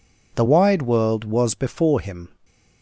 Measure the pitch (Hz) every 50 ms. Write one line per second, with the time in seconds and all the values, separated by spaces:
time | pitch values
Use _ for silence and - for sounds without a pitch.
0 | _ _ _ _ _ _ - - 117 113 143 175 196 202 202 175 135 117 120 113
1 | 110 110 113 110 110 107 107 120 123 117 - _ 135 123 - - 165 160 147 113
2 | - 101 90 87 85 - - _ _ _ _ _ _ _ _ _